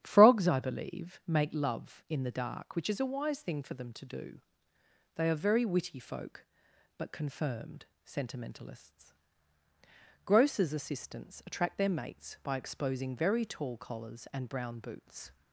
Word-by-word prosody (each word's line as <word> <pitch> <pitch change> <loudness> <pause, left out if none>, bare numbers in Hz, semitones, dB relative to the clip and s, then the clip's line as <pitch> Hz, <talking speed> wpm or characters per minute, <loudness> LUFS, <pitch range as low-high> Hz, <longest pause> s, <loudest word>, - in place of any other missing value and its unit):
Frogs, 210 -2 +11
I 160 -7 +5
believe, 170 +7 -6
make 155 -2 +3
love 145 -2 -3
in 150 -4 -1
the 125 - -2
dark, 125 -1 -6
which 170 +1 -1
is 210 - 0
a 265 - +2
wise 280 +2 -2
thing 155 - -4
for - - -8
them 125 -2 -9
to - - -12
do - - -10 0.8
they 165 0 +2
are 165 - +3
very 210 +9 +3
witty 180 - -1
folk, - - -10 0.5
but - - -6
confirmed 150 0 -5 0.2
sentimentalists. 125 -3 -9 1.1
Grocers' 210 - +6
assistants 145 -2 -7
attract 175 +2 -2
their 195 0 +3
mates 175 -5 -5
by 135 -2 -1
exposing 130 -1 -3
very 200 - +2
tall 145 - -5
collars 115 0 -10
and 130 -3 -4
brown 120 -3 -5
boots. 110 - -12
150 Hz, 145 wpm, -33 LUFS, 130-190 Hz, 1.1 s, Frogs